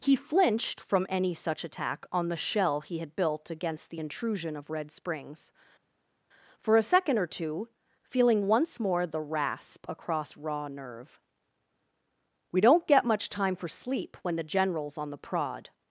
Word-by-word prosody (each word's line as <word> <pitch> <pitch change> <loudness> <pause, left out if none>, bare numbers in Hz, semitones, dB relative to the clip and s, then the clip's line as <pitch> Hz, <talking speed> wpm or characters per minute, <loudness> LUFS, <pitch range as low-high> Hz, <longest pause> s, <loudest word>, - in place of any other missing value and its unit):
He 275 0 +6
flinched 280 - +2
from 190 -2 +1
any 185 -2 0
such 160 0 -3
attack 165 - -5
on 175 -1 0
the 170 - -1
shell 170 -4 +1
he 165 +2 -6
had 165 -2 -9
built 155 -3 -1
against 165 -1 -5
the 165 -1 -7
intrusion 165 +1 -3
of 150 +1 -11
Red 155 -1 -5
Springs, 155 -3 -7 1.1
for 220 0 +4
a 225 - +8
second 310 - +4
or 180 -4 +1
two 165 +7 -5 0.3
feeling 235 -5 +3
once 245 +6 +3
more 180 -4 +1
the 160 -2 -4
rasp 150 -1 -3
across 160 -2 -4
raw 150 -1 -4
nerve. 125 -4 -12 1.3
"We 185 - +4
don't 295 - +7
get 285 -3 +8
much 220 -4 +1
time 195 -2 0
for 175 - -6
sleep 255 +10 -4
when 175 -2 -2
the 165 - -2
General's 160 -3 0
on 150 -1 -5
the 145 - -9
prod. - - -4
170 Hz, 165 wpm, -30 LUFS, 155-215 Hz, 1.3 s, a